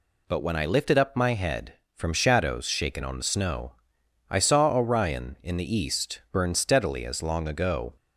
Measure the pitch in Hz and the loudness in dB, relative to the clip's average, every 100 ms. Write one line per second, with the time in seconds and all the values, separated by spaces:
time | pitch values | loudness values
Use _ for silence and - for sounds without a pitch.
0 | _ _ _ 82 78 80 76 120 - 135 | _ _ _ -2 -2 -2 0 0 4 2
1 | 139 127 123 113 90 58 - _ _ _ | 2 2 0 0 -2 -4 -8 _ _ _
2 | 85 80 127 123 76 60 - - 71 - | -4 2 4 4 4 -4 -4 -4 -4 -4
3 | 67 65 - 101 92 65 60 _ _ _ | -6 -6 -2 -2 -2 -4 -8 _ _ _
4 | _ _ _ 95 - 147 151 123 120 117 | _ _ _ 0 4 4 4 2 2 2
5 | 90 64 64 67 76 87 90 110 67 - | 2 -2 -6 -12 -6 -4 -2 -2 0 -4
6 | - - _ 98 90 87 - 135 95 64 | -4 -10 _ -2 0 0 2 2 2 -4
7 | 60 - 80 82 78 73 90 71 60 - | -6 -4 -2 -2 -2 -2 0 0 -4 -12
8 | _ | _